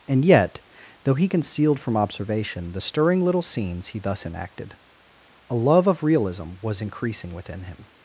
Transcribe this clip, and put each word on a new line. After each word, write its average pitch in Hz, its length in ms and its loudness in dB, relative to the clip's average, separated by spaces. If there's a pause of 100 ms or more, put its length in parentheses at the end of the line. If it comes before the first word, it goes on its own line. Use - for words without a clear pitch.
And 135 180 4
yet, 147 360 6 (420)
though 135 100 2
he 170 160 2
concealed 151 520 2
from 113 180 0
observation 104 760 -2
the 95 80 -6
stirring 175 460 0
little 175 180 0
scenes 92 460 -4
he - 100 -10
thus 98 260 -4
enacted, 90 520 -12 (720)
a 131 60 -4
love 147 320 4
of 185 160 2
realism 95 580 0
was 107 220 -4
increasing 107 520 -6
within 85 280 -12
him. 98 240 -16 (180)